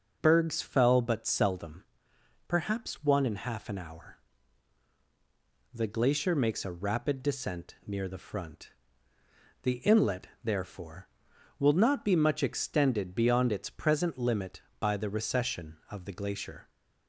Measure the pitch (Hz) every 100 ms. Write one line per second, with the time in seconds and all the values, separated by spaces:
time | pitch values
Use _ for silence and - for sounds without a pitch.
0 | _ _ 156 165 165 - - 139 123 127
1 | 120 110 - - 104 92 80 80 _ _
2 | _ _ _ _ _ 170 160 226 - -
3 | 143 139 135 104 127 113 - 98 82 82
4 | - - _ _ _ _ _ _ _ _
5 | _ _ _ _ _ _ _ 113 110 113
6 | 123 147 190 160 113 - 95 87 101 113
7 | - 135 143 135 101 87 - - - 101
8 | 95 90 - 104 85 73 - _ _ _
9 | _ _ _ _ _ _ 127 123 196 220
10 | 117 92 - _ 113 101 90 - 82 82
11 | - _ _ _ - _ 139 156 233 285
12 | 214 175 156 - 123 - - 151 139 107
13 | 90 95 117 120 123 104 - - 156 151
14 | 170 127 123 110 95 - _ _ 104 104
15 | 104 104 - 127 120 - 80 80 _ 101
16 | 90 90 101 101 - 76 - _ _ _